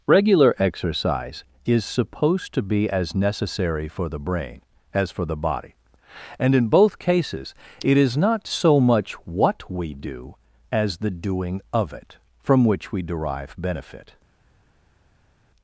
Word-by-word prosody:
Regular 195 -8 +7
exercise 95 -3 -2 0.2
is 120 -3 +2
supposed 150 - -1
to - - 0
be 105 +2 0
as 90 -4 -2
necessary 95 -5 -2
for 85 +2 -6
the 75 0 -8
brain 70 -5 -5 0.3
as 95 -3 0
for 90 - -5
the 80 0 -4
body, 80 +1 -4 0.6
and 130 +1 +3
in 125 -3 +4
both 205 - +5
cases 175 - -1 0.3
it 135 +1 +4
is 140 -1 +4
not 210 +5 +1
so 155 -5 +4
much 120 -6 +3
what - - 0
we 85 -5 -6
do 65 -2 -11 0.4
as 105 -5 -1
the 105 +1 -2
doing 95 +1 -5
of - - -1
it, - - -17 0.2
from 130 - +5
which 105 0 -1
we 100 - -2
derive 80 -5 -6
benefit. 90 -4 -8
95 Hz, 140 wpm, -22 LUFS, 85-130 Hz, 0.6 s, Regular